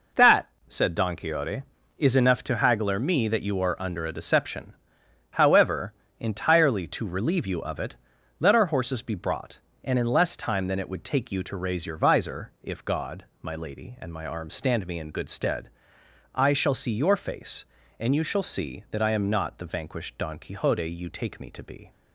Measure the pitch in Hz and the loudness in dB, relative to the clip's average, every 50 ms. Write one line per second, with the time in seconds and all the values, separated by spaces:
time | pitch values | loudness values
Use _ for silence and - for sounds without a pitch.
0 | _ _ _ - 247 240 180 113 - _ _ _ _ - - - 110 92 82 98 | _ _ _ 8 8 8 8 6 2 _ _ _ _ -8 -2 0 0 0 2 0
1 | 92 90 87 - - 80 78 73 73 78 98 123 139 _ _ _ _ _ _ - | 0 0 0 -4 -4 -4 -2 -2 -2 -4 -4 -6 -8 _ _ _ _ _ _ 0
2 | 156 135 117 135 123 127 127 - - - 123 107 - 127 120 104 107 98 98 101 | 2 4 4 6 6 4 4 2 0 -4 0 2 4 2 2 2 2 0 0 0
3 | 123 165 185 139 110 107 107 107 82 101 101 95 92 90 - - 95 92 87 85 | 0 0 2 2 2 2 0 0 0 -2 -2 0 0 0 0 -2 -4 -4 -4 -2
4 | 82 80 82 85 - - - 147 - - - - - 101 - _ _ _ _ _ | -4 -4 -4 -4 0 2 2 2 0 -2 -8 -8 -10 -12 -20 _ _ _ _ _
5 | _ _ _ _ _ _ - - 151 143 170 202 175 98 82 71 80 104 _ _ | _ _ _ _ _ _ 2 4 6 8 8 6 6 4 0 -4 -4 -6 _ _
6 | _ _ _ _ 113 113 104 - - - 160 170 165 143 117 98 87 82 - - | _ _ _ _ -4 -4 -4 0 4 4 6 6 6 4 2 0 -2 -4 -4 -4
7 | 117 92 85 95 104 147 196 180 117 95 90 82 - 82 78 - 87 127 - _ | -4 -2 -2 0 0 0 0 0 0 0 -2 -2 -2 -4 -4 -4 -6 -8 -8 _
8 | _ _ _ _ _ _ _ _ 143 190 226 233 202 160 156 131 123 - 135 117 | _ _ _ _ _ _ _ _ 2 4 4 4 2 2 0 0 0 0 -2 -4
9 | - - 107 90 - 92 80 64 - - - - _ _ _ _ - 131 131 127 | -2 -4 -6 -2 0 -2 -2 -2 -4 -14 -18 -20 _ _ _ _ -4 0 0 2
10 | 120 117 123 156 180 180 - - - - 107 95 95 92 95 95 92 - 95 85 | 2 2 2 2 2 2 0 -2 -4 -2 -2 0 0 0 -2 -2 -2 -4 -6 -8
11 | - - - 135 107 - 98 92 87 - 101 90 90 92 92 87 80 85 78 78 | -4 -2 -2 -2 -2 -2 -4 -4 -4 -4 -6 -4 -2 -2 -2 -2 -4 -6 -4 0
12 | 123 156 160 123 80 76 67 76 107 - _ _ - - 87 - - - 92 80 | 2 4 4 4 2 -2 -6 -8 -10 -12 _ _ -8 -8 -8 -6 -2 -2 -2 -2
13 | 67 65 80 92 - _ _ _ - 85 80 80 82 73 69 73 73 - 123 - | -2 -6 -8 -10 -14 _ _ _ -8 -6 -6 -6 -6 -8 -8 -10 -12 -14 -12 -10
14 | - 85 82 80 80 71 80 82 80 80 - - - 131 123 113 92 87 87 85 | -10 -10 -8 -8 -6 -6 -6 -6 -4 -2 -4 0 2 2 0 0 0 -2 -6 -6
15 | 78 78 - 92 80 - - - - 98 73 58 58 - _ _ _ _ _ _ | -6 -6 -4 -6 -4 -4 -4 -2 -2 -2 -2 -4 -6 -12 _ _ _ _ _ _
16 | _ - _ - _ _ - - 135 143 147 - - 156 131 - - 123 107 104 | _ -20 _ -20 _ _ -2 0 2 2 2 2 0 0 0 0 0 -2 0 0
17 | 139 180 202 - - - 60 - - - - - - _ _ _ _ _ _ _ | 2 2 2 0 0 -8 -8 -6 -4 -4 -4 -4 -4 _ _ _ _ _ _ _
18 | 113 120 139 151 160 - - 202 190 - - - 82 67 64 87 - _ - 104 | 0 0 2 2 0 0 0 0 0 0 -2 -2 -2 -4 -6 -12 -10 _ -2 0
19 | 107 107 110 107 101 98 107 101 87 - - - 90 82 - 85 80 78 - 85 | 2 2 2 2 2 2 2 0 0 -2 -6 -10 -8 -6 -6 -6 -6 -6 -8 -8
20 | - - _ - 90 80 78 78 - - 101 - - 147 120 - 82 82 85 85 | -8 -8 _ -6 -6 -6 -6 -10 -10 -12 -8 -2 0 0 0 0 -2 -4 -4 -6
21 | 87 85 - - 123 107 - - 67 60 - - - - - - - - _ _ | -8 -8 -6 -6 -6 -6 -6 -10 -14 -12 -12 -14 -14 -12 -14 -16 -16 -20 _ _
22 | _ _ | _ _